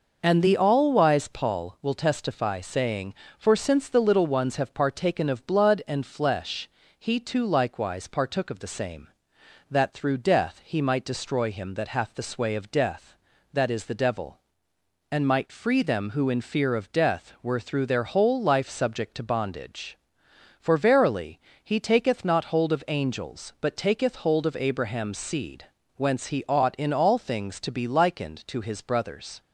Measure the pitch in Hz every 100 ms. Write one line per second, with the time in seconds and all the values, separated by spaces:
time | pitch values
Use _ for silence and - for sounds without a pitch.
0 | _ _ 170 170 185 196 196 247 294 247
1 | 160 147 - - 123 92 87 - 139 135
2 | 160 143 - - 110 95 - 139 123 104
3 | 95 - - _ - 214 - 277 - 247
4 | 214 196 165 135 127 135 131 - 139 -
5 | 175 170 151 123 - 190 208 208 - 143
6 | 131 - 147 98 - - - _ _ _
7 | - 233 240 254 233 151 123 - 101 92
8 | - - 131 190 185 110 95 - 95 80
9 | 69 _ _ _ - - _ 139 135 -
10 | 143 135 151 160 82 - _ 165 135 131
11 | - 127 - 131 117 101 95 95 107 135
12 | 113 - - - 113 107 98 151 117 80
13 | - _ _ _ _ 143 127 113 - 110
14 | 127 113 76 - _ _ _ _ _ _
15 | _ 147 139 135 - - 233 262 160 110
16 | 104 127 135 123 - 151 135 117 98 160
17 | 151 90 - _ 120 123 - 139 127 123
18 | 113 190 220 262 196 135 131 - 120 113
19 | 107 - 117 117 104 82 60 - - -
20 | _ _ _ _ - _ - 160 208 269
21 | 185 98 78 85 _ _ - 214 - 233
22 | 254 240 185 165 - 160 160 156 - 147
23 | 135 110 76 - - _ - - 196 214
24 | 254 - 165 156 156 139 135 131 110 120
25 | 104 98 - 151 85 65 - _ _ -
26 | 139 131 - 139 - 143 127 - 147 139
27 | 175 240 - 113 98 - - 120 120 139
28 | 180 - 82 78 - 127 110 104 - 120
29 | 110 69 - - _